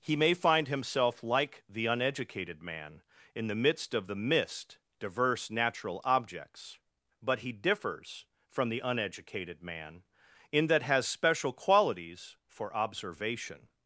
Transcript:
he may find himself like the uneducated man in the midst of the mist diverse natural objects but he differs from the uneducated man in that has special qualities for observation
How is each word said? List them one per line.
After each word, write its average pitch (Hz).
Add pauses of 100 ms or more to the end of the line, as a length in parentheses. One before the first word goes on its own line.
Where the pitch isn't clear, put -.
he 151
may 156
find 160
himself 127
like 127
the 110
uneducated 117
man 80 (320)
in 113
the 104
midst 139
of 98
the 101
mist 117 (200)
diverse 117
natural 113
objects 113 (440)
but 123
he 127
differs 101 (200)
from 123
the 113
uneducated 98
man 82 (500)
in 151
that 156
has 127
special 160
qualities 98
for -
observation 104 (160)